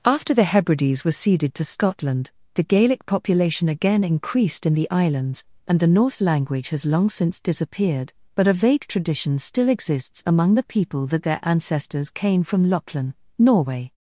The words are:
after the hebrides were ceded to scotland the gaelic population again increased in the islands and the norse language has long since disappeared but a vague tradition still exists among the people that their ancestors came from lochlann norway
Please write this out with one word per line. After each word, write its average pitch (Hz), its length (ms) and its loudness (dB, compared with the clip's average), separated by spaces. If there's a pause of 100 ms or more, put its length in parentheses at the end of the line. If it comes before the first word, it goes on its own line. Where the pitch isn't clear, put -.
after 285 300 0
the 226 120 4
hebrides 156 600 0
were 165 60 0
ceded 156 420 0
to - 100 -6
scotland 139 680 -2 (240)
the 175 80 0
gaelic 226 420 2
population 180 640 0
again 196 340 0
increased 170 640 -2
in 156 80 2
the 156 160 0
islands 139 560 -2 (220)
and 175 120 2
the 170 60 2
norse 208 360 4
language 139 480 -2
has 151 180 -4
long 170 200 2
since 175 320 -2
disappeared 170 720 -2 (220)
but 196 140 2
a 185 140 2
vague 262 260 2
tradition 156 500 -2
still 247 320 0
exists - 560 -4
among 170 300 4
the 254 100 0
people 151 400 -2
that 156 160 -2
their 156 220 -2
ancestors 147 680 -2
came 190 320 0
from 180 260 0
lochlann 147 460 -4 (240)
norway 131 540 2 (180)